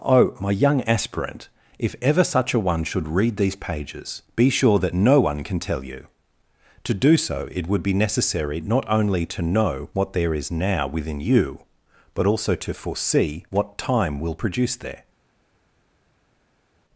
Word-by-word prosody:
Oh, 130 -2 +5
my 100 +1 -2
young 140 +7 +3
aspirant, 115 -2 -2 0.3
if - - -3
ever 150 +8 +4
such 130 -6 +1
a 120 - +3
one 90 -5 0
should 80 0 -3
read 100 +7 +1
these 100 -2 +1
pages, 75 -7 -8
be 120 +3 +5
sure 115 -5 +4
that 90 -2 -2
no 125 +11 +6
one 75 -8 -1
can - - -4
tell 65 - -4
you! 65 0 -12 0.8
To - - 0
do 145 +11 +6
so 70 - -3
it 90 -2 -5
would 100 +1 0
be 100 - 0
necessary 85 -6 0
not 115 +10 0
only 105 -6 +1
to 85 - -6
know 90 -5 0
what 95 0 -2
there 85 -3 0
is 75 +1 -4
now 85 -3 -1
within 75 0 -5
you, - - +2 0.5
but 95 - 0
also 110 +1 +2
to - - -6
foresee 75 +3 -1
what 100 +1 -2
time 90 - -1
will 80 -1 -4
produce 125 +7 -1
there. - - -12
95 Hz, 165 wpm, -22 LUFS, 80-115 Hz, 0.8 s, no